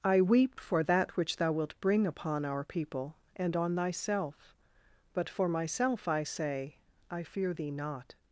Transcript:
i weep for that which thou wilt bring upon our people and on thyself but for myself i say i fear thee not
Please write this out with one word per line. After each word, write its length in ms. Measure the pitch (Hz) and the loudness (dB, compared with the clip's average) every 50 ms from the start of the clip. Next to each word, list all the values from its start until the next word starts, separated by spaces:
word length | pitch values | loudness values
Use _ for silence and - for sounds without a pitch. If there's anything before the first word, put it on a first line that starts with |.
| - | 2
i 160 | 190 190 185 | 4 4 4
weep 380 | 185 180 233 254 262 262 - - | 6 8 6 6 6 4 0 -12
for 240 | - - 190 160 156 | -4 0 0 0 4
that 300 | - 180 185 - - - | 4 4 4 2 2 0
which 220 | - 170 - - | -2 -2 -2 0
thou 140 | - 170 165 | 0 0 2
wilt 280 | 156 156 156 151 - _ | 2 0 -2 -4 -6 _
bring 280 | - 196 202 214 214 | 0 2 4 4 2
upon 360 | 180 - - - 160 151 147 147 | 0 -2 -4 -4 -2 -2 -2 -2
our 200 | 143 139 139 | -2 -2 -4
people 560 | 143 - - 175 151 - - 131 131 147 - _ _ _ _ | -6 -4 -4 -4 -4 -2 -4 -6 -6 -6 -10 _ _ _ _
and 180 | - 180 175 160 | -4 -2 0 0
on 220 | 170 170 175 175 | 0 0 0 0
thyself 800 | 180 180 180 180 - - - 208 202 175 143 143 _ - - _ _ _ _ _ _ _ _ _ _ _ _ | 0 -2 -2 -4 -4 -4 -2 -2 -2 -2 -4 -8 _ -20 -20 _ _ _ _ _ _ _ _ _ _ _ _
but 160 | _ 180 170 | _ -6 -6
for 220 | - - - 190 175 | -4 -2 -2 0 0
myself 580 | 165 160 165 160 - - 247 262 254 - - | 0 -2 -2 -4 -2 -2 0 0 0 -2 -2
i 160 | 175 156 151 151 | -2 -2 -2 -2
say 540 | - - - 160 147 139 135 135 147 - _ _ _ _ _ _ _ | -4 -6 -6 -4 -4 -4 -4 -6 -8 -12 _ _ _ _ _ _ _
i 140 | 180 170 | -8 -8
fear 300 | 170 - - 196 190 180 | -8 -8 -6 -4 -2 -2
thee 200 | 175 160 156 147 | -2 -4 -6 -6
not 420 | 143 143 147 151 147 127 135 _ - _ _ _ | -6 -6 -6 -6 -6 -8 -12 _ -20 _ _ _